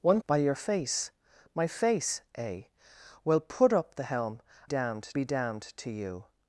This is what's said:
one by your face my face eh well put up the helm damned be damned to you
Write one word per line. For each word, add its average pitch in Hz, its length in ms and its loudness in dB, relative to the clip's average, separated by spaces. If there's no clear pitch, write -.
one 190 240 6
by 147 120 4
your 143 180 4
face - 560 -4
my 165 140 0
face - 540 0
eh 107 300 -8
well 160 160 4
put 247 320 4
up - 220 0
the 131 160 -8
helm 117 320 -4
damned 120 480 -4
be 139 100 0
damned 120 540 -4
to - 120 -10
you 101 360 -6